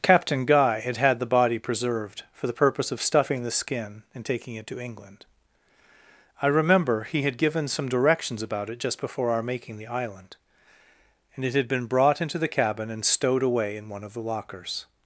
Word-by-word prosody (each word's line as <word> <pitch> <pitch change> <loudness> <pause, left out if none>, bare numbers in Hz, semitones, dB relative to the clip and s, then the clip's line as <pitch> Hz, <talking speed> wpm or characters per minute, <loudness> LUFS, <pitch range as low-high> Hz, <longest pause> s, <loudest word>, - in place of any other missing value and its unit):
Captain 170 -8 +5
Guy 135 -6 +5
had 125 +2 -4
had 130 -1 +4
the 125 - -3
body 120 -1 +3
preserved 115 -3 -4
for - - -5
the - - -3
purpose - - +2
of - - -5
stuffing 130 -4 +2
the 120 - -5
skin 110 -6 -3
and 120 -3 -12
taking 120 -1 -5
it 110 -1 -11
to - - -9
England. 105 -5 -13 1.1
I 140 - +2
remember 155 -6 +4
he 145 +7 -2
had 140 -3 -1
given 155 0 +1
some 135 - -2
directions 130 -2 +2
about 105 -1 -5
it 120 - -11
just - - -3
before 125 -3 -3
our 115 -1 0
making 120 -2 -7
the 110 - -13
island, 110 -6 -8 1.0
and 130 - -5
it 130 - -2
had 140 -3 +2
been 125 -1 -1
brought 135 +4 +4
into 170 +1 -3
the 160 - +1
cabin 110 -4 -1
and 110 -2 -5
stowed 130 +2 +4
away 115 -5 0
in 105 0 -13
one 100 0 -11
of 105 +1 -14
the 115 - -7
lockers. 105 -6 -7
120 Hz, 200 wpm, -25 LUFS, 110-135 Hz, 1.1 s, Captain